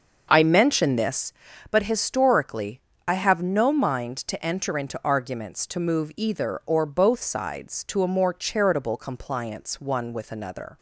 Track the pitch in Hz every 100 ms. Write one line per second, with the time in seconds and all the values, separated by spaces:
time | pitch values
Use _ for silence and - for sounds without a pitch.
0 | _ _ - 160 160 175 269 - 151 120
1 | 110 - - _ - - - 214 202 220
2 | - 262 262 196 - 113 104 127 _ _
3 | - 185 196 175 180 202 247 302 185 127
4 | 120 135 - - 165 185 - 151 139 -
5 | 147 139 123 120 104 - - 175 170 160
6 | 151 - 220 180 117 95 - 160 151 143
7 | 202 247 - - 92 71 67 - - 196
8 | 185 185 185 175 - 220 196 156 120 117
9 | - 123 - 131 117 107 - - 135 131
10 | 120 117 - 110 98 90 - -